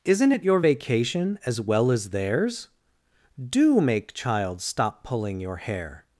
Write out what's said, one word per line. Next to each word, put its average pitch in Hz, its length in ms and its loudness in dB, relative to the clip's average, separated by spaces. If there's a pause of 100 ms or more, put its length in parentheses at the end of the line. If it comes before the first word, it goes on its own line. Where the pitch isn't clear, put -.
"Isn't 214 280 4
it 240 160 2
your 185 160 4
vacation 160 880 0
as 113 160 -4
well 107 280 2
as 104 200 0
theirs? 110 580 -2 (760)
Do 262 380 4
make 113 320 0
child 98 480 -4
stop - 440 -4
pulling 104 360 -4
your 92 160 -6
hair!" 82 480 -8 (160)